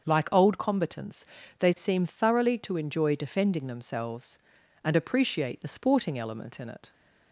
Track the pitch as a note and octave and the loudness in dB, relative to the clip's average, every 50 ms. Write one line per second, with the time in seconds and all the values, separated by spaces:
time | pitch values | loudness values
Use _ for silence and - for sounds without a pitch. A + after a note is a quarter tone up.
0 | _ D#3+ D#3 D#3 D3+ - - F#3 F#3 G#3+ F#3+ - - - G3+ G3 F3 - - - | _ 2 2 2 2 4 6 6 6 6 4 2 -2 -2 0 0 -2 -2 -4 -10
1 | - - - - - _ - - - - _ _ - F3+ F3 - - - F#3 F#3 | -10 -12 -12 -14 -16 _ -20 -20 -20 -20 _ _ 2 2 2 2 -2 0 0 0
2 | F3+ E3 - - A3 A3 A#3 A#3+ B3 A#3+ B3 A3 - - F#3 E3 D3+ D3+ - E3 | 0 -2 -2 0 0 2 2 4 2 2 0 -2 -4 -4 -4 -4 -4 -4 0 0
3 | D#3 D3+ D3 D3 D3 C3+ - F#3+ G3+ G3+ F#3 D#3+ C3+ C3 A#2+ A#2+ A#2+ - - A#2 | 2 2 2 0 -4 -4 0 0 2 2 0 0 -4 -6 -8 -10 -8 -6 -6 -4
4 | A#2 A#2 A#2 A#2+ - - - _ _ _ _ _ _ _ _ _ - D#3 D#3 E3 | -4 -6 -8 -10 -12 -16 -18 _ _ _ _ _ _ _ _ _ -2 2 2 2
5 | - - - C4 C4 - - - C#3 B2 B2+ _ - D3+ - - - C4 C#4 C4 | 2 2 2 2 2 2 0 -2 -4 -4 -6 _ -10 -10 -10 -2 2 2 2 2
6 | - F3+ C#3+ B2 A2+ A2 A2+ A2+ G#2+ A2+ - - B2+ A2+ - - - - _ _ | 2 -2 -4 -4 -6 -6 -6 -8 -10 -12 -12 -12 -12 -12 -12 -14 -18 -20 _ _
7 | _ _ _ _ _ _ | _ _ _ _ _ _